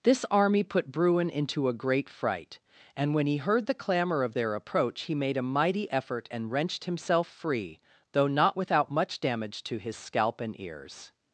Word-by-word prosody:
This 250 +1 +5
army 205 0 +5
put 180 -10 -1
Bruin 175 +3 +3
into 145 -2 -1
a - - 0
great 130 +4 0
fright, - - -4 0.4
and 145 +2 0
when 150 -1 +2
he 145 0 +2
heard 210 - +1
the 275 - 0
clamor 175 -7 +1
of 120 -3 -2
their 110 -2 -1
approach 115 +2 -1
he 165 - -3
made 135 -1 -1
a 135 - 0
mighty 155 +11 +1
effort 130 -3 -3
and 115 -2 -6
wrenched 145 +8 -2
himself 170 -1 +1
free, 110 - -5 0.3
though 140 0 +4
not 145 +7 +4
without 180 -6 +2
much 160 +6 -1
damage 110 -7 -3
to 120 - -5
his 115 0 -7
scalp 110 +2 -1
and 110 -4 -6
ears. 85 -6 -13
145 Hz, 190 wpm, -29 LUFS, 120-175 Hz, 0.4 s, This